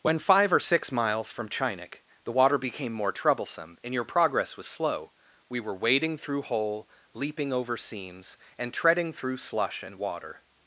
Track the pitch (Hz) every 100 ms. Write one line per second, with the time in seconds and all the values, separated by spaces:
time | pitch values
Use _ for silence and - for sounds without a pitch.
0 | 143 160 - 190 202 165 - 170 - 123
1 | 110 110 110 - 110 - 131 92 87 -
2 | _ _ - 120 135 139 127 - 127 113
3 | 101 - 156 123 101 - 82 85 120 127
4 | 117 175 160 131 92 - - - 156 87
5 | 78 _ _ _ _ 123 107 95 113 135
6 | 160 156 - 143 135 113 107 104 - -
7 | _ 110 147 151 139 127 120 117 - 107
8 | 92 90 92 - - - 120 - 170 170
9 | 165 156 131 131 - 110 98 - 95 95
10 | 101 87 80 - _ _